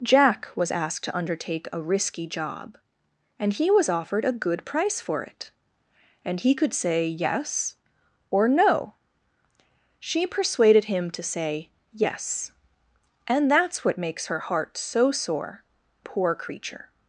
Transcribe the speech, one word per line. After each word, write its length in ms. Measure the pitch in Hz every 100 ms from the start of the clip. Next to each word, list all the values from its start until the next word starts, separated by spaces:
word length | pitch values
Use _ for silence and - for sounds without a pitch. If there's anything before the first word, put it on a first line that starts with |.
Jack 460 | 240 269 277 - -
was 160 | - 175
asked 320 | 175 160 -
to 140 | - 180
undertake 500 | 170 165 - 165 -
a 100 | 170
risky 440 | 156 196 - -
job, 500 | 165 165 151 - - - _ _ _ _ _ _
and 160 | 208
he 160 | 202 330
was 200 | 415 311
offered 360 | 170 170 208
a 60 | 240
good 340 | 240 180 170
price 340 | - 294 403 -
for 220 | - 151
it, 300 | - _ - _ _ _ _ _ _ _
and 140 | - 180
he 160 | 247
could 180 | 269 285
say' 340 | - 175 165 165 165
Yes,' 540 | 156 220 294 - - - _ _ _ _ _
or' 160 | 190 226 285
No.' 360 | 392 - - _ _ _ _ _ _ _ _ _ _ _
She 260 | - 320
persuaded 600 | 359 - 370 - 220 214
him 260 | 208 185 175
to 100 | -
say' 480 | 175 175 160 151 165 _ _
Yes,' 580 | 220 220 - - - - _ _ _ _ _ _ _ -
and 240 | 269 285
that's 340 | 294 349 -
what 140 | 233 196
makes 260 | 170 -
her 140 | - 160
heart 400 | - 170 - -
so 340 | - 233 262
sore, 520 | 269 - 151 - 202 _ _ _ _
poor 320 | - - 180
creature." 560 | 165 - - - - - _